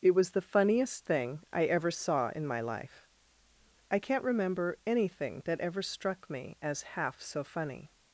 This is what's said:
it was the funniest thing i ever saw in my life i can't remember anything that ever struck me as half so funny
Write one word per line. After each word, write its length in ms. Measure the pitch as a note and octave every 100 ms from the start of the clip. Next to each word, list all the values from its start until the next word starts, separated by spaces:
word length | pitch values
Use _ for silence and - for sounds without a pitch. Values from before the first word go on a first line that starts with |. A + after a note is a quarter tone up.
it 140 | F#3
was 160 | F3+ F#3
the 100 | F#3+
funniest 640 | - G3+ G3+ A3+ C4 -
thing 380 | - D3+ B2 D3+ -
i 120 | -
ever 280 | D#3+ E3+ E3+
saw 380 | E3+ - D3 A#2
in 180 | D3+ D3
my 140 | A#2
life 440 | A2+ A2 C3 - _ _ _ _ _ _ _ _ _
i 80 | G3+
can't 240 | - C4
remember 540 | B3+ A#3+ F#3 F#3 F3 - -
anything 560 | A#3+ F#3+ - C3+ F#2
that 160 | - E3
ever 220 | F3 F#3
struck 480 | F#3 - F#3+ F#3 -
me 260 | C3+ - -
as 340 | D3+ C#3+ - -
half 240 | C#3 -
so 240 | - D3+
funny 460 | C#3 E3+ D3+ B2+ D3 _ _